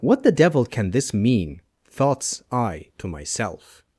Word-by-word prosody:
'What 260 +4 +3
the - - +6
devil 155 -5 +4
can 105 -5 -4
this 135 0 0
mean?' 105 - 0 0.3
thoughts 135 0 -1
I 120 -5 -3
to - - -12
myself. 75 -5 -7
125 Hz, 150 wpm, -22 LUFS, 100-140 Hz, 0.3 s, the